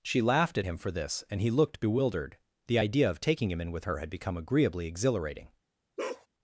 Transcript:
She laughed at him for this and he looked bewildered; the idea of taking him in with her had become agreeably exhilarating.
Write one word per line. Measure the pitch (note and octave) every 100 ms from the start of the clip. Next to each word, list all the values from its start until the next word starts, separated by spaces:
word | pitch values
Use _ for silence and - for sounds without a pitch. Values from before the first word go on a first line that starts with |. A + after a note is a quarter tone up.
She | - C3
laughed | A2+ C#3 E3+ -
at |
him | F#2+ E2+
for | G#2
this | E2+ D2 - -
and | G2
he | A2+
looked | A#2+ D#3 -
bewildered; | G#2+ A#2 C3 F2 C2 - _ _ -
the | A#2
idea | A2 C3+ A#2+
of | E2+
taking | D#3 D#3+ G#2
him | E2+
in | E2+
with | E2
her | F2 D2
had | D#2+
become | F2 -
agreeably | F2 E2 C#3 B2 F2 E2+
exhilarating. | E2+ B2+ G#2+ D2+ D2+ D2+ _ _ _ _ - C5 - _ _